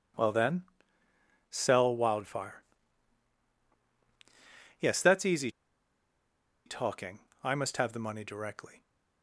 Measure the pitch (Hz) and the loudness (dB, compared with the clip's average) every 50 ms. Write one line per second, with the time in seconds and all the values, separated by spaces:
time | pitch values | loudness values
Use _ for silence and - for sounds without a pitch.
0 | _ _ _ - 113 107 107 110 113 131 170 180 - _ _ _ _ _ _ _ | _ _ _ 0 0 2 4 2 2 2 0 -2 -6 _ _ _ _ _ _ _
1 | _ _ _ _ _ _ _ _ _ _ - - - - 131 127 123 123 120 117 | _ _ _ _ _ _ _ _ _ _ -8 -2 4 6 6 6 6 4 2 2
2 | 117 113 107 107 101 - - 110 95 95 - - _ _ _ _ _ _ _ _ | 0 0 0 -2 -6 -8 -10 -10 -10 -10 -16 -20 _ _ _ _ _ _ _ _
3 | _ _ _ _ _ _ _ _ _ _ _ _ _ _ _ _ _ _ _ _ | _ _ _ _ _ _ _ _ _ _ _ _ _ _ _ _ _ _ _ _
4 | _ _ _ _ - _ _ - - - - - - - - _ - 127 104 - | _ _ _ _ -20 _ _ -20 -20 -20 -20 -20 -20 -20 -10 _ 0 0 0 6
5 | - 175 190 185 - 196 175 147 135 117 - _ _ _ _ _ _ _ _ _ | 6 6 6 6 2 0 0 0 -2 -6 -8 _ _ _ _ _ _ _ _ _
6 | _ _ _ _ _ _ _ _ _ _ _ _ _ - - - 127 107 98 - | _ _ _ _ _ _ _ _ _ _ _ _ _ -18 -8 -4 -4 -4 -4 -6
7 | 104 90 98 - _ _ _ _ - 131 135 143 139 - - - 127 113 110 117 | -12 -14 -14 -16 _ _ _ _ -6 -4 -2 -2 -4 -4 -2 -2 -2 -2 -2 -8
8 | 110 110 107 110 104 - 104 104 107 104 - - - - - - _ _ _ _ | -8 -8 -8 -10 -12 -12 -10 -8 -8 -10 -10 -12 -18 -20 -20 -20 _ _ _ _
9 | _ _ _ _ | _ _ _ _